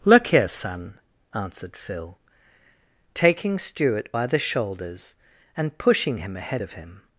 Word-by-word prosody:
"Look 240 +3 +9
here, 110 - +6
son," 90 0 -6 0.3
answered - - -8
Phil, 85 +2 -10 1.0
taking 175 +4 +3
Stuart 140 - -1
by 120 +1 -1
the 155 +3 +2
shoulders 95 -9 -4 0.4
and 155 -1 -3
pushing 155 - +3
him 95 0 -9
ahead 95 - -5
of - - -8
him. 85 +4 -17
115 Hz, 135 wpm, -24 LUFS, -, 1.0 s, Look